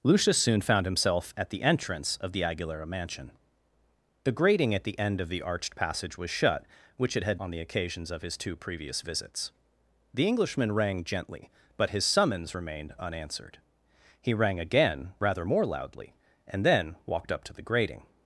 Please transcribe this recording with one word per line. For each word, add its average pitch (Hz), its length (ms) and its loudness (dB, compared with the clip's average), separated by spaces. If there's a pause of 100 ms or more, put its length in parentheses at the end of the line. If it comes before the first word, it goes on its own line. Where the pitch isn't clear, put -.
Lucius 170 360 6
soon 110 220 6
found 98 260 4
himself 90 500 0
at 98 140 -4
the 98 100 -6
entrance 110 600 0
of 92 100 -4
the 92 100 -2
Aguilera 80 460 -2
mansion. 85 420 -6 (960)
The 135 80 4
grating 160 420 4
at 95 100 2
the 104 140 -4
end 101 240 2
of 85 80 -2
the 87 140 -4
arched 87 320 -4
passage 82 420 -4
was 87 140 -6
shut, 92 340 2 (320)
which 127 180 0
it 110 80 0
had 95 160 0
on 92 120 -6
the 85 100 -6
occasions 85 500 -4
of 82 120 -6
his 85 160 -8
two 87 180 -6
previous 80 460 -8
visits. - 500 -6 (640)
The 135 120 2
Englishman 175 460 2
rang 101 320 0
gently, - 460 -6 (260)
but 98 140 2
his 98 160 -2
summons 98 500 2
remained 78 460 -8
unanswered. 80 580 -8 (600)
He 120 140 0
rang 101 260 2
again 92 580 2
rather 92 260 0
more 160 220 2
loudly, 67 480 -8 (320)
and 98 180 -4
then 98 300 4 (120)
walked - 260 -2
up 73 120 -2
to - 100 -16
the - 80 -14
grating. 107 420 0 (220)